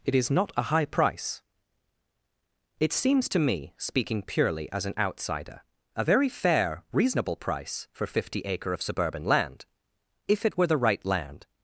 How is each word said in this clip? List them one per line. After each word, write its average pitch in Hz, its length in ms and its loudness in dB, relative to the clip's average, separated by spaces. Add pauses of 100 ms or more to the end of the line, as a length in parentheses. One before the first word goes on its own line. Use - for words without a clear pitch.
"It 127 100 2
is 127 160 2
not 175 260 2
a 127 60 0
high 156 220 2
price. - 560 0 (1400)
It 156 120 2
seems 262 380 2
to 180 100 2
me, 95 380 0
speaking 110 460 -2
purely 85 480 0
as 98 140 -4
an 98 120 -4
outsider, 87 640 -4 (340)
a 110 80 -2
very 247 260 2
fair, 104 640 2
reasonable 131 440 2
price - 560 -6
for - 140 -4
fifty - 360 -4
acre 95 300 -4
of 87 100 -4
suburban 82 420 -2
land, 92 420 -2 (640)
if 208 180 2
it 202 100 0
were 180 120 2
the 156 100 2
right 113 260 2
land. 80 420 -2 (180)